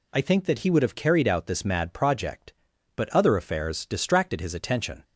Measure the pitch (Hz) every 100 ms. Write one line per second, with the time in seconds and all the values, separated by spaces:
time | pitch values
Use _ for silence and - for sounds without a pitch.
0 | _ 135 139 190 185 135 185 160 123 -
1 | 151 170 113 87 - 92 101 87 85 -
2 | 139 131 80 - - _ _ _ _ -
3 | 113 170 202 101 - 80 80 78 - -
4 | - 180 190 85 87 85 - 123 - -
5 | _